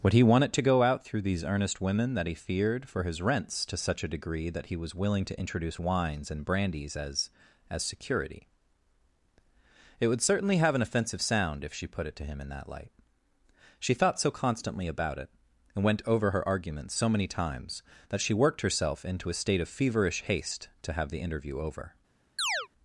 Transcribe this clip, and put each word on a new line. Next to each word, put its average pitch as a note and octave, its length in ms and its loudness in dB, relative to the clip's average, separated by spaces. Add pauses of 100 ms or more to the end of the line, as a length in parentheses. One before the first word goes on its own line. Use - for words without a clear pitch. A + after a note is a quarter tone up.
Would G2 100 8
he A#2+ 100 10
want A#2+ 200 10
it C#3 100 0
to C3+ 100 2
go C3 180 6
out B2 240 4
through G#2+ 160 -2
these F#2 220 0
earnest G2 360 0
women A2 360 0
that E2+ 100 0
he E2+ 80 -2
feared G#2+ 560 0
for F2+ 140 -2
his E2+ 180 -2
rents A2 460 0
to G2 100 -6
such - 260 -2
a - 40 -4
degree D#2+ 420 -4
that E2 180 -6
he F#2+ 80 -4
was E2 200 -6
willing G2 300 0
to - 140 -8
introduce E2 400 -4
wines E2+ 540 -2
and D2 140 -6
brandies F2+ 500 -2
as C#2 340 -6 (400)
as F2 140 -4
security? - 640 -6 (1500)
It A#2 80 2
would A#2 140 2
certainly G3 340 2
have D#3+ 180 6
an B2+ 80 2
offensive A2 400 -2
sound D#2 440 0
if - 80 -10
she - 120 -8
put D#2 220 -6
it D2 80 -10
to D2+ 80 -10
him D2 160 -6
in C#2 80 -8
that C#2 220 -10
light. C#2 220 -14 (840)
She - 160 0
thought - 280 2
so D3 100 2
constantly G#2+ 560 -2
about D2+ 300 -4
it, C2+ 100 -8 (480)
and G2 80 0
went G#2+ 220 4
over G#2+ 260 2
her F#2+ 180 0
arguments E2 460 -4
so A2+ 160 0
many G#2 180 2
times, D2+ 540 -6 (280)
that G2+ 120 -2
she A2 140 0
worked C#3+ 260 2
herself E2 420 -2
into F2+ 280 -6
a E2 40 -4
state F#2+ 260 0
of E2 80 -2
feverish A2 540 0
haste - 460 -4 (140)
to - 100 -6
have D2+ 160 -4
the D#2 120 -6
interview D2 380 -6
over. - 380 -8 (880)